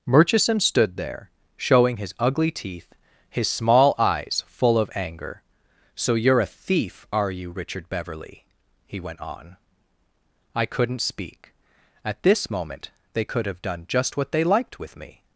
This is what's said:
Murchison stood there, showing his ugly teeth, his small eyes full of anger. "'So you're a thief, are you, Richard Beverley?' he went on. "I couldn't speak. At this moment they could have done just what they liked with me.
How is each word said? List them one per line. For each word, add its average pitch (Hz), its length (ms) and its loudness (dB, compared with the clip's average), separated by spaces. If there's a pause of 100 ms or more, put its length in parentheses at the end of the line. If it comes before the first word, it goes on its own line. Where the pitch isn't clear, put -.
Murchison 208 540 4
stood 98 400 2
there, 73 320 -8 (280)
showing 123 400 4
his 101 220 -8
ugly 139 320 0
teeth, - 440 -10 (340)
his 120 200 -2
small 123 500 6
eyes 92 480 0
full 117 320 2
of 107 160 0
anger. 82 480 -8 (520)
"'So - 200 0
you're 123 240 4
a 104 80 2
thief, - 640 -4
are 104 200 -2
you, 90 200 -8
Richard 90 380 -8
Beverley?' 85 560 -10 (420)
he 101 120 -10
went 85 220 -10
on. 80 380 -12 (960)
"I 117 100 2
couldn't 123 360 -2
speak. - 520 -8 (520)
At 107 180 -6
this 202 260 2
moment 80 420 -8 (220)
they 110 120 -2
could 113 220 -4
have 95 140 -8
done 87 260 -6
just - 280 -2
what 139 160 -4
they 160 120 0
liked 196 360 0
with - 160 -12
me. - 280 -18 (120)